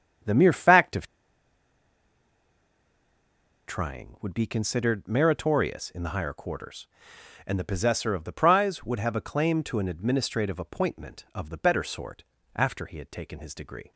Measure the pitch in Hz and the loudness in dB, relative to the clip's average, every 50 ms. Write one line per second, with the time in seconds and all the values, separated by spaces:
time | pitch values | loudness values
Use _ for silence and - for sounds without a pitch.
0 | _ _ _ _ _ 107 104 127 180 180 143 - - - 180 180 - _ - 98 | _ _ _ _ _ 2 6 8 8 6 6 6 6 8 8 8 8 _ -4 -6
1 | - _ _ _ _ _ _ _ _ _ _ _ _ _ _ _ _ _ _ _ | -6 _ _ _ _ _ _ _ _ _ _ _ _ _ _ _ _ _ _ _
2 | _ _ _ _ _ _ _ _ _ _ _ _ _ _ _ _ _ _ _ _ | _ _ _ _ _ _ _ _ _ _ _ _ _ _ _ _ _ _ _ _
3 | _ _ _ _ _ _ _ _ _ _ _ _ _ - - - 85 73 67 62 | _ _ _ _ _ _ _ _ _ _ _ _ _ -8 -4 -4 -4 -4 -4 -10
4 | 53 53 - _ - 104 87 - 113 - - 110 107 - - 123 110 120 113 101 | -14 -16 -14 _ -8 -6 -2 -2 -2 0 0 -2 -2 0 -2 0 2 2 0 0
5 | - - 110 131 156 165 151 - - 156 151 135 95 62 - - - - - 87 | -4 -2 2 4 4 4 2 2 0 2 2 2 2 0 -2 -8 -12 -10 -8 -6
6 | 85 80 78 98 85 73 69 - - 90 78 - - - - - - _ _ _ | -6 -4 -2 -2 -4 -4 -6 -8 -8 -8 -8 -8 -10 -14 -16 -18 -20 _ _ _
7 | - - - - - - - - - - 98 95 87 - 101 87 104 117 113 - | -20 -20 -20 -20 -20 -20 -20 -16 -6 -4 -4 -4 -2 -2 -2 2 2 2 2 2
8 | - 117 101 85 80 - - - - 165 185 196 208 202 175 - - 107 120 107 | 0 -2 -2 -2 -4 -8 -4 2 4 6 6 6 2 0 -4 -6 -6 -6 -4 -2
9 | 107 120 104 110 - - - 147 156 165 165 160 147 - - 110 95 92 85 80 | -2 -2 -2 -2 -6 -2 -2 0 2 2 2 0 0 -2 -2 -2 0 -2 -4 -2
10 | 98 120 131 135 120 - - 117 107 98 90 92 87 _ - - 185 175 - - | 0 0 0 0 0 -2 -2 -2 -2 -2 -2 -6 -8 _ -4 -2 -2 -2 -2 -6
11 | - 64 - - - _ _ 98 85 76 80 78 - 175 170 101 78 - - - | -14 -14 -14 -16 -20 _ _ -10 -8 -8 -10 0 2 2 2 2 -2 -4 -8 -8
12 | 65 52 50 - _ _ _ _ _ _ _ - 127 131 - - 95 - - 78 | -10 -10 -12 -16 _ _ _ _ _ _ _ -2 -2 -2 -2 -8 -10 -10 -8 -12
13 | 71 _ - - 82 - 78 - 80 76 - - 76 - 69 55 - - _ | -12 _ -10 -10 -10 -10 -10 -12 -12 -12 -12 -12 -12 -12 -12 -14 -14 -16 _